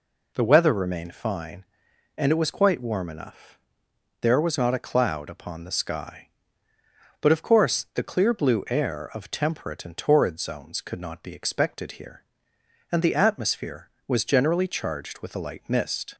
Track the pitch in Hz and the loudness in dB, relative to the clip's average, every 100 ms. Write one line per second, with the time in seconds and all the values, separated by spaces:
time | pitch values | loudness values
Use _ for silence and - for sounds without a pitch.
0 | _ _ _ - 113 151 165 104 90 87 | _ _ _ -2 6 8 6 2 0 -2
1 | 85 - 113 92 82 87 - _ _ _ | -6 -6 -4 -4 -6 -12 -18 _ _ _
2 | _ - 143 160 160 - 196 165 123 104 | _ -2 0 2 0 2 2 2 -2 -4
3 | 87 80 82 - - _ _ _ _ _ | -4 -8 -12 -16 -20 _ _ _ _ _
4 | _ _ 117 131 165 143 123 127 - 127 | _ _ 2 2 2 0 0 0 0 2
5 | 117 76 73 82 - 82 85 - - 80 | 2 -2 -8 -12 -10 -10 -6 -6 -4 -6
6 | 73 - _ _ _ _ _ _ _ _ | -6 -14 _ _ _ _ _ _ _ _
7 | _ _ 147 160 - 226 151 - - - | _ _ 4 4 6 4 6 0 -4 -6
8 | - - 214 226 139 110 - 131 117 76 | -4 0 2 2 2 2 0 -2 -2 -6
9 | 76 110 - - 151 160 - 76 87 - | -8 -10 -10 -2 -2 -2 -10 -10 -10 -6
10 | - 147 104 82 - 76 73 - - 90 | 4 4 4 -2 -8 -8 -10 -12 -8 -8
11 | 87 82 92 82 - - 165 - 78 - | -8 -10 -12 -8 -8 -2 -2 -2 -12 -10
12 | - - _ _ _ _ _ _ _ 170 | -14 -16 _ _ _ _ _ _ _ 2
13 | 160 143 208 202 113 - 82 73 - _ | 2 4 2 2 -4 -4 -8 -10 -16 _
14 | - 123 - 131 143 175 185 - 87 73 | -2 -2 4 4 4 0 -2 -4 -4 -4
15 | 69 - 92 101 78 82 - 127 - - | -8 -12 -8 -6 -6 -8 -2 -2 0 -6
16 | - | -8